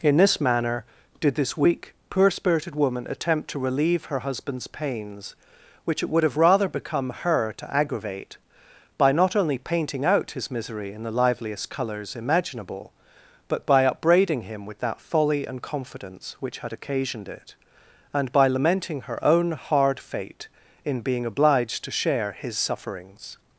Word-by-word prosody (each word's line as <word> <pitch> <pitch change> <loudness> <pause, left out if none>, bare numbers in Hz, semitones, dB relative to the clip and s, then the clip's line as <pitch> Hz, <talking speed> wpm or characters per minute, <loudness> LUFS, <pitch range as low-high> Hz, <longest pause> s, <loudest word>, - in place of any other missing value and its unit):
In 145 -1 +5
this 195 -1 +6
manner 120 -3 +1 0.4
did 145 -4 +2
this 145 -3 -1
weak 170 +3 +2 0.2
poor 195 0 +5
spirited 170 -4 0
woman 130 -5 0
attempt 160 -2 -1
to 145 - -5
relieve 150 +6 +1
her 135 -4 -3
husband's 135 -1 -5
pains, 105 -9 -7 0.5
which - - -1
it - - -2
would 165 +1 +3
have 155 -1 +1
rather 190 +4 +6
become 130 -2 -3
her 125 -8 0
to - - -10
aggravate, 140 -9 -2 0.6
by 135 0 +6
not 180 +6 +3
only 155 -10 +2
painting 150 -1 -2
out 200 +3 +3
his - - -5
misery 110 -4 -6
in 110 +1 -11
the 115 - -5
liveliest 120 -3 0
colours 105 -1 -6
imaginable, 120 - -2 0.6
but - - -2
by 135 -1 +6
upbraiding 165 0 +4
him 105 -2 -10
with 105 +1 -12
that 120 -3 -3
folly 150 -3 +1
and 130 -1 -9
confidence 125 -10 -9
which - - -6
had - - -8
occasioned 135 -6 -4
it, - - -13 0.6
and 140 -3 -1
by 135 -2 +6
lamenting 155 +3 0
her - - -7
own 170 +2 +5
hard 135 -2 +1
fate - - -9 0.4
in 130 -5 -2
being 125 -1 -1
obliged 125 0 +2
to - - -7
share - - 0
his - - -7
sufferings. 95 +1 -5
135 Hz, 160 wpm, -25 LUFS, 120-155 Hz, 0.6 s, this